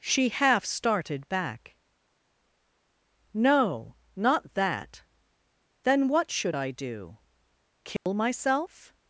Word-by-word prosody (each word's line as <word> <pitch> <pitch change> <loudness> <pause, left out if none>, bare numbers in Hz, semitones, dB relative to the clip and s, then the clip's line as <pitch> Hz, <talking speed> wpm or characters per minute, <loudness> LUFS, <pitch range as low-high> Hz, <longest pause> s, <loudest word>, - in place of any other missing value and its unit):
She 260 -3 +3
half 245 -4 +4
started 165 - -2
back. 190 -1 -5 1.6
"No, 230 - +2 0.2
not 235 +7 +1
that!" 195 -1 -2 0.8
"Then 270 +1 +4
what 320 +4 +2
should 170 -7 -1
I 135 -1 -3
do? 120 -9 -10 0.6
Kill 185 - -5
myself?" 265 - -2
215 Hz, 90 wpm, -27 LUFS, -, 1.6 s, half